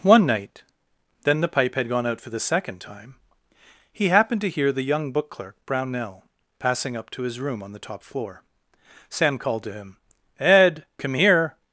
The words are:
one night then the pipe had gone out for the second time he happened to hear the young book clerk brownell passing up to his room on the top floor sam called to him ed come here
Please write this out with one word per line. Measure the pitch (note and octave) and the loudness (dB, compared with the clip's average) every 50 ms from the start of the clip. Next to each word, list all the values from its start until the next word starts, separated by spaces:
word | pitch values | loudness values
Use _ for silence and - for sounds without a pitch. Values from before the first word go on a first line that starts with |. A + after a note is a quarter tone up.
| - | 8
one | F#3 G#3+ A#3 F#3+ | 8 6 8 6
night | C#3 A2+ G#2 G2+ - _ - _ _ _ _ _ _ _ _ _ _ _ _ _ | 4 0 -2 -4 -10 _ -20 _ _ _ _ _ _ _ _ _ _ _ _ _
then | C#3+ D3 D#3 | 0 0 0
the | E3 | 0
pipe | D#3+ - C#3+ B2+ B2+ - | 0 0 0 0 0 -2
had | C3 B2 | -4 -4
gone | A#2 B2 A#2+ A#2+ | -2 -2 -2 -2
out | A#2+ A2+ - | -2 -4 -6
for | - A#2+ | -8 -10
the | A2 A2 | -8 -6
second | - - E3 F#3 - - F#2+ F2+ | -2 -2 -2 -2 -2 -6 -14 -14
time | - - G#2 G2+ G#2 C3 C3+ _ _ _ _ _ _ _ _ _ _ - _ _ _ _ _ | -16 -18 -18 -18 -20 -20 -20 _ _ _ _ _ _ _ _ _ _ -20 _ _ _ _ _
he | - G#3 F3+ | -2 0 4
happened | F3+ G3+ A3 - A#3+ G#3 | 6 4 4 4 -2 -4
to | G#3 F#3+ | -4 -4
hear | - D3+ C#3 C#3 | -2 0 0 0
the | C3 C3+ | 0 0
young | C3 C3+ D3 D#3 D#3 C#3 | -2 -2 -2 -2 -2 -2
book | B2+ D3+ - _ | -4 -4 -4 _
clerk | - - G2 F#2+ - _ _ | -12 -12 -12 -12 -14 _ _
brownell | - C3+ C3 C3 C3 B2 B2 A#2+ G2+ F#2 F#2+ _ _ _ _ _ _ _ | -4 -4 -4 -4 -4 -6 -6 -6 -8 -12 -18 _ _ _ _ _ _ _
passing | _ - B2+ B2+ - - C3+ A#2+ | _ -2 -2 -2 0 -4 -6 -6
up | A2+ G#2+ - | -8 -10 -10
to | - - | -10 -6
his | B2 B2 A#2 A#2+ | -6 -6 -6 -6
room | C3 C#3+ B2+ G#2+ | -6 -6 -6 -6
on | G2 G2+ | -8 -12
the | G2+ | -14
top | G2+ - - G#2+ F#2+ | -16 -12 -12 -12 -14
floor | - - - C#3 A#2 G2+ F#2 - _ _ _ _ _ _ _ _ _ _ - - - _ | -14 -10 -8 -8 -8 -8 -12 -18 _ _ _ _ _ _ _ _ _ _ -20 -20 -20 _
sam | - - E3 D3 C#3 B2 | -2 0 0 0 0 -2
called | - C3+ A#2 A2+ - | -2 -4 -4 -4 -6
to | A2 | -8
him | G2 G#2+ G2+ G2 F#2 _ _ _ _ _ _ _ _ _ | -12 -12 -14 -16 -20 _ _ _ _ _ _ _ _ _
ed | C3 E3 G3 F#3+ F#3 F3+ D#3+ D3+ - _ _ - | 4 6 8 8 8 6 2 -2 -16 _ _ -8
come | - C#3 C3 | -6 -4 0
here | C3+ F3 G#3 F#3 E3 E3 D3+ - _ _ _ | 2 4 4 4 4 2 -2 -6 _ _ _